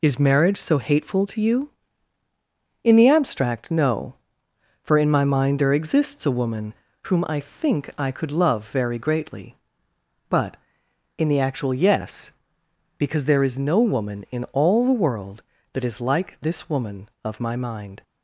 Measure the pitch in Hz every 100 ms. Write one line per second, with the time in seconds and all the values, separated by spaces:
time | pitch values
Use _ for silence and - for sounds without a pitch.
0 | 151 127 139 139 175 196 - 147 - 151
1 | - 190 202 - 214 240 294 _ _ _
2 | _ _ _ _ _ _ _ _ 226 226
3 | 240 311 269 - 123 120 - 165 139 107
4 | 92 - _ _ _ _ _ _ - 151
5 | 151 147 139 139 139 139 139 147 156 277
6 | 285 - 147 123 117 113 107 - _ _
7 | - 175 - 147 - - 311 165 - -
8 | 135 131 147 151 175 110 107 135 120 120
9 | 113 156 156 104 107 _ _ _ _ _
10 | _ _ _ 165 101 - _ _ _ _
11 | _ - 156 143 135 - 135 131 185 139
12 | 82 - - _ _ _ _ _ _ _
13 | 143 156 135 143 135 127 139 180 240 127
14 | 104 101 - 123 - 135 160 220 247 247
15 | 165 113 98 104 _ _ _ 135 120 -
16 | 120 151 190 - 156 170 - 147 110 101
17 | 101 _ 110 104 117 123 123 110 101 98
18 | _ _